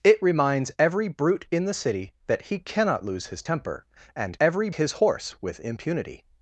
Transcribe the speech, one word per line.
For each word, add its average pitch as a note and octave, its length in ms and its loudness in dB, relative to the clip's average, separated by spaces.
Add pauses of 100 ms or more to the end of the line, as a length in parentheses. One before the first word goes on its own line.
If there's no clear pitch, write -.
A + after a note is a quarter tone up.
It G#3+ 180 8
reminds C#3 580 2
every F3+ 300 2
brute E3+ 420 0
in E3+ 140 0
the G3+ 80 -4
city G2 400 -4 (140)
that - 160 0
he G3+ 140 -4
cannot F3+ 480 0
lose F#2+ 220 -6
his - 160 -12
temper C#3 440 -6 (300)
and G2 260 -6
every F3+ 340 2
his D3+ 180 -2
horse - 500 0
with - 180 -6
impunity. A2+ 640 -6 (180)